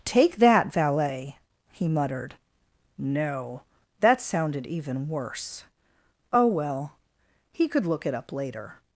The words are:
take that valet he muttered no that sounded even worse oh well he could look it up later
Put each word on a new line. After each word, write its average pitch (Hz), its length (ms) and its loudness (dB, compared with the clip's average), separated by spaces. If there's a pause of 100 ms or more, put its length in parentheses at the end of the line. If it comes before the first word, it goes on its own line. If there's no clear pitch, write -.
take 240 320 4
that 208 360 6
valet 143 640 0 (320)
he - 180 -4
muttered 143 460 -2 (640)
no 139 640 -4 (380)
that 247 200 6
sounded 151 460 -4
even 143 420 -6
worse - 580 -8 (680)
oh 240 140 4
well 147 480 -2 (560)
he 330 160 -2
could 277 180 -2
look 165 220 -2
it 135 80 -2
up - 160 -10
later 123 500 -10 (140)